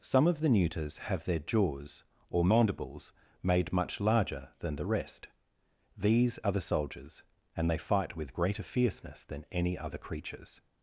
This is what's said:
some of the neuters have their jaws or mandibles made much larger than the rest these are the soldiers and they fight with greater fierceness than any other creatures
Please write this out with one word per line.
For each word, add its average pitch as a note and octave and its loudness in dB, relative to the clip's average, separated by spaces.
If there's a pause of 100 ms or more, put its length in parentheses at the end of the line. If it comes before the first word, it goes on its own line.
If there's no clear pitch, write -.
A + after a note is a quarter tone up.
some C#3 4
of E3 2
the D3+ 2
neuters F2 2
have - -4
their E2+ 2
jaws D2 0 (280)
or F2 2
mandibles E2 2 (320)
made F2+ 2
much F2+ -2
larger G2+ 0
than D#2 -4
the D2+ -4
rest G2+ -4 (680)
these A2+ 2
are G2+ 2
the F#2+ 0
soldiers D2 -4 (340)
and E2 2
they D#2+ 2
fight - 0
with D#2 -6
greater F#2 0
fierceness G2+ -2
than D2+ -8
any F2 0
other D#2 -8
creatures - -10 (220)